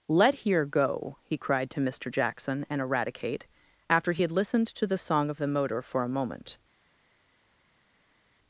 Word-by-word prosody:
"Let 200 - +7
here 195 - +2
go!" 140 -1 0
he 155 - -3
cried 130 -2 0
to 140 - -4
Mister 130 -1 -2
Jackson 135 +4 -1
and 145 -2 -2
Eradicate, 130 0 -2 0.4
after 165 +1 +5
he 180 - 0
had 170 -2 +2
listened 210 +6 +2
to 220 - -2
the 190 -2 0
song 150 -3 +2
of 150 - -9
the 145 - -1
motor 140 -3 0
for 130 0 -2
a 125 - -3
moment. 130 -1 -4
145 Hz, 165 wpm, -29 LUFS, 135-175 Hz, 0.4 s, Let